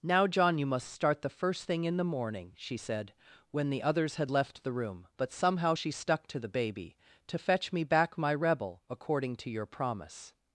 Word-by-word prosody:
'Now, 180 +3 +6
John, 175 -3 +5
you 145 - +1
must 130 -3 -1
start 150 -2 +2
the 140 - -2
first 180 +7 -2
thing 170 -2 0
in 170 +1 0
the 180 - +2
morning,' 110 - -3
she 120 - -7
said, 105 -2 -5 0.4
when 145 -1 0
the 135 -2 -1
others 155 +1 +2
had 150 -5 -1
left 140 -2 +1
the 130 - -2
room, 100 -8 -5
but 130 -1 -2
somehow 175 -3 +3
she 160 -1 -2
stuck 155 +2 0
to 145 - -5
the 115 - -6
baby, 105 -6 -3 0.3
'to 170 - -3
fetch 185 +2 +2
me 170 -2 +1
back 160 +2 +4
my 150 -2 +2
rebel, 135 - +1
according 130 -1 -2
to 125 - -9
your 110 -2 -4
promise.' - - -6
145 Hz, 210 wpm, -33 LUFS, 120-165 Hz, 0.4 s, Now